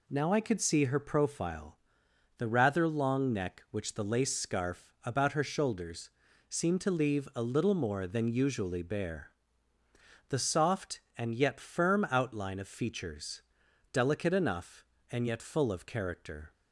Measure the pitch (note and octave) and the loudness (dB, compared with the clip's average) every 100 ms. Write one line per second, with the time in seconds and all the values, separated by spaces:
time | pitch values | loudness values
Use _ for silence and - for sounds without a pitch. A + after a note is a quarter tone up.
0 | _ C#3 D#3 G#3+ A3 A3 - D3+ C3+ C#3 | _ -2 2 0 2 0 2 4 4 0
1 | - D3+ C#3+ - F2 D#2 D2+ - _ _ | 0 2 2 0 -6 -6 -12 -20 _ _
2 | _ _ _ - A#2 A#2+ C3+ D#3 E3 D3+ | _ _ _ -6 2 6 6 4 0 2
3 | C3+ C3+ C3+ G#2+ F2+ - _ G#2+ - - | 0 2 2 0 -4 -8 _ -6 -6 -6
4 | G#2 A#2+ C3+ - - G2 F2+ F2 - _ | -2 0 0 -4 -4 -2 -2 -6 -14 _
5 | B2 B2+ C#3 D3+ C3+ - C#3 G2 E2+ E2+ | -4 0 0 0 -2 0 0 0 -8 -10
6 | - _ _ _ _ - E3 F3+ G3+ E3+ | -16 _ _ _ _ -2 0 0 0 2
7 | D3 C#3+ C#3 B2 A#2 C#3 F#3+ F#3+ A2+ G2 | 2 0 -2 -4 0 2 4 2 0 -2
8 | F#2 A2+ A#2 A#2 C#3 B2 F#2 F2+ F2 G#2 | -2 0 0 2 0 0 -2 -4 -4 -4
9 | F2+ D#2+ D#2 _ _ _ _ _ _ _ | -4 -6 -12 _ _ _ _ _ _ _
10 | - - _ C3 - E3 D#3+ F#3+ - - | -20 -20 _ -2 2 4 4 2 -4 -14
11 | _ - A#2 A#2 C#3 - - - F3 G3+ | _ -6 -4 2 0 0 -8 2 4 4
12 | F3 B2+ A#2+ A2 F#2+ F#2+ G2 - A#2+ - | 4 2 0 -4 -4 -4 -8 -4 -4 -4
13 | F2 D2 - - _ _ _ _ _ C3 | -10 -10 -12 -14 _ _ _ _ _ 0
14 | B2+ D3+ F3 F#3+ D3 F2 - - _ _ | 2 2 2 2 0 -2 -8 -20 _ _
15 | _ A#2+ A#2+ A2+ - D#3+ B2+ F2+ - A#2+ | _ -4 -2 -4 -4 0 0 -2 -6 -4
16 | F#2 F2 - D2+ D#2 _ _ | -4 -6 -12 -12 -14 _ _